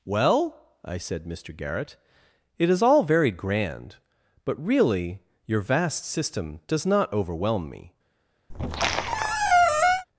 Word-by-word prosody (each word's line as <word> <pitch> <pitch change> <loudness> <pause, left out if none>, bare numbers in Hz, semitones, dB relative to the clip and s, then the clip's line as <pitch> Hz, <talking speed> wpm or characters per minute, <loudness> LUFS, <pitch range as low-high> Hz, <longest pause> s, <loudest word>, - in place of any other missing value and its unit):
"Well," 315 -1 0
I 90 - -8
said, 85 -1 -8
"Mister 85 -1 -11
Garrett, - - -7 0.6
it 170 +2 +3
is 185 - +2
all 275 +5 +7
very 160 - +3
grand, 95 - -5 0.5
but - - -4
really 100 - +1 0.2
your 110 -1 -1
'vast 135 - -1
system' 85 - -5
does 155 +2 -2
not 200 - +2
overwhelm 100 -2 -2
me. 85 +6 -19
110 Hz, 110 wpm, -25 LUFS, -, 0.6 s, all